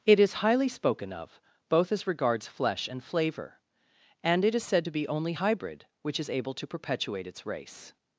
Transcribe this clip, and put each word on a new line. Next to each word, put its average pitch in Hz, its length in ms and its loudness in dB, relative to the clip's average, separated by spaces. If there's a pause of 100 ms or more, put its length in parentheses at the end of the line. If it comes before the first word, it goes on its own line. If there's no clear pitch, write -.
It 208 160 8
is 202 220 4
highly 247 260 2
spoken 110 460 -2
of, 80 260 -12 (300)
both 170 220 4
as 208 160 -2
regards 123 400 0
flesh 110 420 -2
and 127 140 -8
flavour; 160 560 -4 (640)
and 175 220 4
it 220 100 2
is 233 80 0
said 170 220 2
to 165 80 -6
be 151 160 -2
only 156 260 -2
hybrid 165 540 -4 (160)
which 147 180 -4
is 147 100 -4
able 131 260 -4
to - 120 -10
perpetuate 110 600 -6
its - 180 -14
race. - 480 -10 (260)